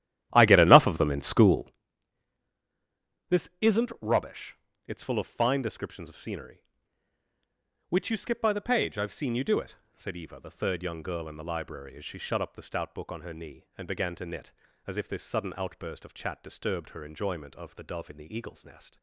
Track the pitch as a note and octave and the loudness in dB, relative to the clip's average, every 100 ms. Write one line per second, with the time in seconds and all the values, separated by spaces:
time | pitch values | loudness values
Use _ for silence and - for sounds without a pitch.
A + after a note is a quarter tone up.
0 | _ _ _ A#2+ A2+ F#2 E2+ C#3+ - D#2+ | _ _ _ 6 10 10 12 10 10 0
1 | D2+ C#2+ - - G#2 D#2+ - _ _ _ | 0 2 2 6 6 6 -2 _ _ _
2 | _ _ _ _ _ _ _ _ _ _ | _ _ _ _ _ _ _ _ _ _
3 | _ _ _ F3+ - _ A3 G#3 A#3+ - | _ _ _ 0 0 _ 2 4 0 -4
4 | G#2+ A2+ - - - - _ _ - G#2+ | 2 2 2 -14 -16 -20 _ _ -12 -8
5 | - A2+ G2 - A#2+ C#3 B2+ - F#2+ - | -2 -2 -4 0 0 2 -2 -6 -10 -10
6 | E2+ - A2+ F2+ B1+ - _ _ _ _ | -14 -12 -8 -8 -10 -20 _ _ _ _
7 | _ _ _ _ _ _ _ _ _ F#3 | _ _ _ _ _ _ _ _ _ -4
8 | - A3+ - A#3 A3 G3+ - A#3+ F2 - | -2 -6 -4 -2 -2 -2 -2 0 0 -4
9 | G#2 - C3+ A#2+ C#3+ G#3+ - - _ _ | -6 -4 -2 -2 0 -2 -2 -18 _ _
10 | G#2 F2 D#2 C#2 - - G2+ F2+ F2 E2 | -10 -10 -12 -14 -16 -6 -4 -2 -4 -6
11 | E2 E2+ D#2+ D#2 E2 E2 D#2 C#2+ C#2 C#2 | -6 -6 -6 -8 -6 -6 -6 -10 -12 -14
12 | - - - G#2+ F#2 - - F#2 E2 - | -14 -12 -6 -4 -4 -8 -8 -6 -6 -8
13 | F2 E2 E2+ D#2+ D#2+ C2+ _ - F2+ G2 | -10 -10 -10 -10 -12 -14 _ -14 -10 -4
14 | F2+ E2+ F2 E2 - _ _ _ - G2 | -4 -4 -8 -8 -10 _ _ _ -8 -6
15 | - F#2+ - A#2 F#2+ E2+ F#2+ - E2+ D2+ | -6 -8 -4 -4 -4 -6 -8 -6 -10 -10
16 | - - G2 D2+ - - A2 F#2 D#2 E2 | -14 -8 -8 -8 -12 -6 -4 -4 -6 -12
17 | D2+ D2+ G2+ E2+ C#2+ - E2+ - D#2 F2 | -12 -6 -4 -4 -8 -14 -16 -14 -10 -10
18 | - D2+ D2+ G#2+ G#2+ - - - - - | -8 -14 -10 -10 -10 -16 -20 -20 -20 -20